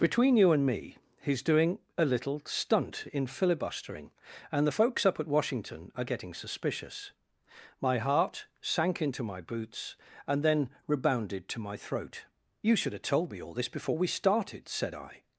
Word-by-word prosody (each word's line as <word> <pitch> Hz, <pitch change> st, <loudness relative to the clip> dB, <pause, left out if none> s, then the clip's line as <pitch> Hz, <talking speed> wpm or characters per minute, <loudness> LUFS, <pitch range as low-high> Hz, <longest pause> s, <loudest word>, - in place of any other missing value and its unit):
Between 245 Hz, +9 st, +5 dB
you 195 Hz, -6 st, +8 dB
and 145 Hz, -3 st, +4 dB
me, 125 Hz, -6 st, -2 dB, 0.2 s
he's 135 Hz, -2 st, -1 dB
doing 160 Hz, +3 st, +4 dB, 0.2 s
a 165 Hz, -, +4 dB
little 140 Hz, +2 st, -1 dB
stunt -, -, 0 dB
in 140 Hz, -2 st, 0 dB
filibustering, 155 Hz, -, -2 dB, 0.4 s
and 145 Hz, +1 st, +3 dB
the 150 Hz, -, +3 dB
folks 225 Hz, -, +2 dB
up 190 Hz, -, +4 dB
at 155 Hz, -, -2 dB
Washington 150 Hz, +1 st, -1 dB
are -, -, -3 dB
getting -, -, -5 dB
suspicious." 410 Hz, 0 st, -5 dB, 0.7 s
My 130 Hz, -2 st, +3 dB
heart 140 Hz, +7 st, +1 dB, 0.2 s
sank 175 Hz, 0 st, +1 dB
into 130 Hz, -6 st, -1 dB
my 95 Hz, -2 st, -7 dB
boots 110 Hz, +5 st, -7 dB, 0.3 s
and 140 Hz, +1 st, +1 dB
then 155 Hz, -4 st, +3 dB, 0.2 s
rebounded 115 Hz, -, 0 dB
to -, -, -4 dB
my 105 Hz, -1 st, -6 dB
throat. -, -, -7 dB, 0.4 s
"You 225 Hz, +2 st, +5 dB
should 200 Hz, -, 0 dB
have -, -, -8 dB
told 160 Hz, +5 st, +1 dB
me -, -, -9 dB
all -, -, -11 dB
this 125 Hz, +1 st, -1 dB
before -, -, -2 dB
we 180 Hz, -, +2 dB
started," 195 Hz, +4 st, 0 dB
said -, -, -2 dB
I. -, -, -13 dB
145 Hz, 170 wpm, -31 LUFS, 125-175 Hz, 0.7 s, you